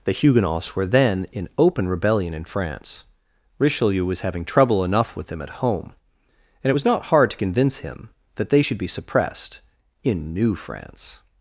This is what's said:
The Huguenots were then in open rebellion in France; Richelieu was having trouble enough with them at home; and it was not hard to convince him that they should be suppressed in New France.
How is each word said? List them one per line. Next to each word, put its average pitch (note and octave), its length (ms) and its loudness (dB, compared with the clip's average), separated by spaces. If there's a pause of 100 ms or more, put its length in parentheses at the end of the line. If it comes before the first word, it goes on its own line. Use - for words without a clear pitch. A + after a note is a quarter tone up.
The G2 100 0
Huguenots G2 600 2
were F#2+ 120 -2
then G2+ 440 2
in F#2+ 160 -8 (120)
open D3+ 280 2
rebellion F#2 460 0
in D#2+ 120 -8
France; - 580 -8 (560)
Richelieu G#2+ 440 2
was F2+ 180 -2
having F2 240 -4
trouble A#2+ 380 4
enough G2+ 320 0
with F2+ 120 -10
them D#2+ 160 -8
at - 180 -12
home; G#2+ 320 -2 (720)
and C3+ 80 2
it C3+ 40 2
was C#3+ 120 0
not A#3 220 0
hard C#3 240 4
to - 120 -6
convince A2 360 0
him - 300 -12 (260)
that G#2+ 120 -4
they D3 140 6
should C#3 180 0
be F#2 120 -4
suppressed - 720 -4 (420)
in E2 320 -2
New G#2 200 2
France. - 680 -14 (200)